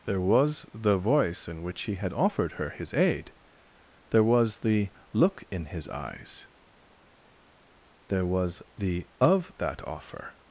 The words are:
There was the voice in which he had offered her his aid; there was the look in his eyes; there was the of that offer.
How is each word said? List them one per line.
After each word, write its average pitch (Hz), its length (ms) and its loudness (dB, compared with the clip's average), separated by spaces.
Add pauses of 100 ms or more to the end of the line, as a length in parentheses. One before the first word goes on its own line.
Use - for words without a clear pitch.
There 98 160 0
was 127 420 2 (100)
the 107 240 4
voice 98 500 0
in 82 140 -8
which 87 220 -6
he 101 120 -2
had 90 180 -4
offered 98 400 0
her - 180 -4
his - 220 -8
aid; 147 400 0 (760)
there 110 140 6
was 117 340 4
the 107 320 2 (240)
look 160 380 2
in 85 140 -4
his 78 240 -6
eyes; - 580 -6 (1600)
there 95 160 2
was 90 360 0 (160)
the 87 300 -2 (140)
of 170 360 2
that 73 300 -4
offer. - 460 -12 (160)